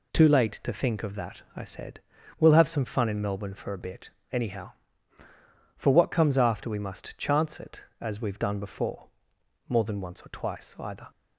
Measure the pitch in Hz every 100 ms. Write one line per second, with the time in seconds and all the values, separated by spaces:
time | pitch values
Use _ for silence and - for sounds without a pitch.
0 | _ - 156 143 113 - - 107 127 107
1 | 104 104 92 - - - 107 - 110 -
2 | _ _ - - 160 156 160 147 127 -
3 | 113 107 104 98 101 95 - 98 92 90
4 | - _ _ 127 113 95 101 _ _ _
5 | _ _ - - _ _ _ _ 143 135
6 | 165 - 156 131 120 110 123 107 101 95
7 | - - - 147 160 - - - - _
8 | 113 104 113 98 104 101 98 - 117 -
9 | - _ _ _ _ _ _ 120 107 101
10 | 90 85 - - 107 90 - - 113 101
11 | - _ _